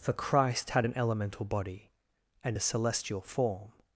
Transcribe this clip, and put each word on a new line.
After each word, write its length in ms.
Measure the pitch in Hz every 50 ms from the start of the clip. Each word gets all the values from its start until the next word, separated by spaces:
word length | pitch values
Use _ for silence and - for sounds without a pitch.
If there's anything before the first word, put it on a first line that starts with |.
For 120 | - - -
Christ 580 | - - - - 143 135 127 123 - - -
had 160 | - 131 117
an 120 | 117 -
elemental 480 | 127 120 117 110 107 104 101 - - 107
body 460 | 101 107 104 95 95 92 98 - _ _ _ _ _ _ _ _ _ _ _ -
and 120 | 127 110
a 60 | 107
celestial 640 | - - - 117 113 117 110 - - - 107 95
form. 500 | - - - - 127 113 95 92 101 104 - - _ _ _